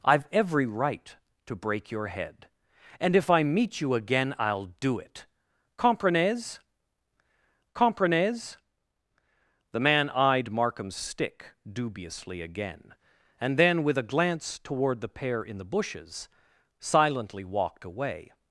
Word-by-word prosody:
I've 150 0 +5
every 170 -9 +3
right 125 +4 -3 0.3
to - - -8
break 105 0 -5
your 105 -2 -4
head, - - -9 0.5
and 180 +2 +2
if 195 -2 +5
I 170 -2 +7
meet 190 +7 0
you 135 -4 0
again 130 +4 +1
I'll 100 -2 -1
do 130 -4 0
it. - - -17 0.5
Comprenez 210 -1 +2 1.1
comprenez?" 210 -1 +2 1.1
The 115 - -3
man 145 +2 +5
eyed 130 -4 +3
Markham's 110 -5 -2
stick 75 - -6 0.2
dubiously 95 -5 -8
again 85 +1 -9 0.4
and 130 +3 -1
then, 170 -1 +6
with 150 -1 +1
a 135 - +1
glance 165 +6 -1
toward 130 -4 -2
the - - -7
pair 125 -5 -4
in 110 -2 -12
the 95 - -11
bushes, - - -5 0.5
silently 125 - +2
walked 100 +2 -4
away. - - -7
135 Hz, 125 wpm, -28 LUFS, 110-165 Hz, 1.1 s, I